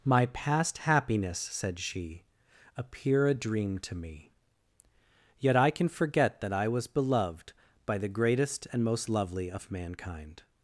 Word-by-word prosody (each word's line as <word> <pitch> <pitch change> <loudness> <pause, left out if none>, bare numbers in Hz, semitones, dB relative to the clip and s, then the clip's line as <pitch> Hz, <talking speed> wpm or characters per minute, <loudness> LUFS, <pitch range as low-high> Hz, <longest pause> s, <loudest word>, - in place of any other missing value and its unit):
"My 125 -3 +6
past 150 +6 0
happiness," 110 - +2
said 95 -3 -4
she, 85 -2 -7 0.5
"appear 135 +3 +1
a 140 - +5
dream 110 -6 -2
to 95 - -9
me. 80 -3 -13 1.1
Yet 130 -1 +3
I 130 +4 +7
can 170 +3 0
forget 155 -6 +1
that 100 -1 -4
I 100 +2 +1
was 120 +1 -1
beloved 115 - -1 0.3
by 105 - -1
the 105 +1 -3
greatest 125 +7 +1
and 120 -2 0
most 115 0 -1
lovely 95 -4 -2
of 95 +1 -11
mankind. 90 -4 -10
110 Hz, 145 wpm, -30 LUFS, 95-135 Hz, 1.1 s, I